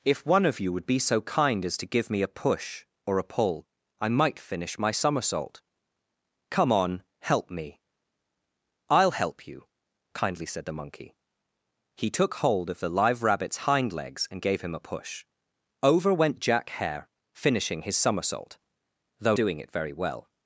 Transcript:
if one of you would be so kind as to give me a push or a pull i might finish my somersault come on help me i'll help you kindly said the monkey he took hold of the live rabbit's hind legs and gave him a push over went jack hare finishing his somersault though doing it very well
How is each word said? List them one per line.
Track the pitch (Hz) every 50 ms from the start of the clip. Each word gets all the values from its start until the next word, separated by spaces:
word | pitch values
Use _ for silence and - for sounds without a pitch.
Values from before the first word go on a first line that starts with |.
| _
if | 139 139 - -
one | 147 175 196 196
of | 160 113 -
you | 98 90 90
would | 90 87
be | - 127
so | 135 - - 123 110
kind | - - - 156 147 143 117 98 90
as | 90 -
to | - -
give | - - 117 113 -
me | 110 98 98
a | - _
push | - - 143 98 - - - - - - _ _ _ _
or | - 98 95
a | 92
pull | _ - - 113 95 82 76 - _ _ _ _ _ _ _
i | 110 107
might | 117 135 156 147 - -
finish | - - 98 85 87 - - -
my | 107 107
somersault | 107 - - 147 147 131 - - 95 80 71 - - - _ _ _ _ _ _ _ _ _ _ _ _ _ _ _ _ _ _
come | - - 175 127
on | 113 98 92 90 90 90 _ _ _ _
help | - - 151 113 - _
me | 90 85 78 73 - _ _ _ _ _ _ _ _ _ _ _ _ _ _ _ _ _ _ _ _ _ _ _
i'll | 147 165 190 185
help | - - 98 82 - - -
you | 76 69 65 - _ _ _ _ _ _ _ _ _ _
kindly | - - 98 90 85 80
said | - - 82 76
the | 82 80 76
monkey | 73 71 - - - - _ _ _ _ _ _ _ _ _ _ _ _ _ _ _ _ _
he | - - 107
took | - - 185 190 -
hold | - - 139 107 92 87 85
of | 87 -
the | - 85
live | 85 95 104 117 123 117
rabbit's | 117 110 101 95 95 - - - - 143
hind | 143 139 131 113
legs | 87 78 69 67 67 - - -
and | 95 92
gave | - 98 98 90
him | - 87 82
a | 78 -
push | - - - - - - - - _ _ _ _ _ _ _ _ _ _ _
over | - 139 160 180 170 196 190
went | 160 160 156 139 127
jack | - 123 117 117 - -
hare | - - 101 82 73 73 - _ _ _ _ _ _
finishing | - - 151 123 104 - - 92 80
his | - 101 95 -
somersault | - 123 107 90 - - - 50 50 _ - _ _ _ _ _ _ _ _ _ _ _ _ _
though | 104 113 107
doing | 104 113 98 82 73
it | - _
very | - 85 80 76
well | 71 78 90 82 65 57 - _ _ _ _